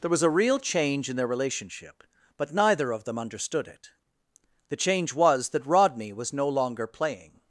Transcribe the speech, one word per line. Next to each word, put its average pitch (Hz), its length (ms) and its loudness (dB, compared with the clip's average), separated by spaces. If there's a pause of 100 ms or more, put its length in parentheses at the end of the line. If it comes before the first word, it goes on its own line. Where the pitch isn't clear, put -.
There 175 80 -4
was 170 140 2
a 165 60 6
real 220 300 4
change 143 500 0
in 127 60 -4
their 127 120 0
relationship, 123 760 -6 (320)
but 147 180 -6
neither 180 380 2
of 110 120 -6
them 117 160 -6
understood 113 480 -6
it. - 220 -20 (800)
The 147 60 -4
change 185 380 0
was 139 360 4
that 143 160 -4
Rodney 139 460 2
was 110 220 -8
no 143 160 -2
longer 123 380 -2
playing. 98 500 -8 (120)